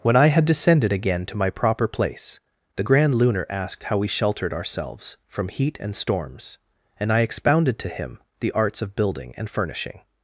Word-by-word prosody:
"When 115 Hz, +1 st, +4 dB
I 135 Hz, +4 st, +9 dB
had 155 Hz, +1 st, +5 dB
descended 155 Hz, -7 st, +5 dB
again 95 Hz, -2 st, -1 dB
to -, -, -7 dB
my 95 Hz, -1 st, +1 dB
proper 115 Hz, +2 st, +1 dB
place 105 Hz, -2 st, -4 dB, 0.4 s
the 95 Hz, -, -2 dB
Grand 135 Hz, +6 st, +5 dB
Lunar 120 Hz, -6 st, +2 dB
asked 95 Hz, -1 st, -6 dB
how 105 Hz, -, -1 dB
we 105 Hz, +1 st, 0 dB
sheltered 105 Hz, -1 st, -1 dB
ourselves -, -, -6 dB
from 95 Hz, -2 st, -5 dB
heat 140 Hz, +7 st, -2 dB
and 105 Hz, 0 st, -6 dB
storms, 80 Hz, -10 st, -4 dB, 0.4 s
and 105 Hz, +1 st, -1 dB
I 110 Hz, -, +4 dB
expounded 135 Hz, +2 st, +2 dB
to -, -, -5 dB
him -, -, -9 dB, 0.2 s
the -, -, -1 dB
arts 110 Hz, 0 st, 0 dB
of 100 Hz, -2 st, -6 dB
building 65 Hz, -, -2 dB
and -, -, -7 dB
furnishing. -, -, -5 dB
105 Hz, 190 wpm, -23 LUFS, 100-125 Hz, 0.4 s, I